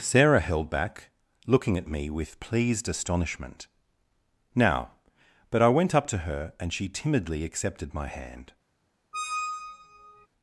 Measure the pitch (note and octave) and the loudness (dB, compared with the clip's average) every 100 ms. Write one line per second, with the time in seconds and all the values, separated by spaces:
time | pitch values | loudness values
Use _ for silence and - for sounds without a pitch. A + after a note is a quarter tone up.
0 | - B2 D3+ B2+ D#2+ D#2+ D2+ D2 F2 - | 4 6 8 6 4 -2 0 -2 -4 -6
1 | - _ _ _ - B2+ - G2 D#2 D#2 | -20 _ _ _ 2 2 4 0 -2 -6
2 | D2 D#2 D#2 - - A2+ A#2+ A2 - E2+ | -4 -6 -8 -10 -4 0 0 -2 -4 -6
3 | - F2 E2 - C2 - - _ _ _ | -2 0 0 -4 -12 -14 -20 _ _ _
4 | _ _ _ _ _ A#2+ A2 C2 A#1+ _ | _ _ _ _ _ 2 2 2 -4 _
5 | _ _ _ _ _ A#2 A#2 C3+ F3+ D3+ | _ _ _ _ _ 4 6 6 4 2
6 | - F#2+ E2 C#2+ D2+ - F2 - F#2 - | 0 -4 -4 -4 -6 -6 -8 -6 -8 -4
7 | D3 C#3+ E2 D#2 D#2+ - - - D2 D2+ | 0 0 0 -4 -4 -4 -6 -6 -10 -8
8 | C#2+ - B1 B1 - _ _ _ _ _ | -8 -10 -14 -16 -20 _ _ _ _ _
9 | _ C6+ C6+ C6+ C6+ C6+ C6+ C6+ C6+ - | _ -10 -6 -6 -6 -10 -14 -20 -20 -20
10 | - - _ _ | -20 -20 _ _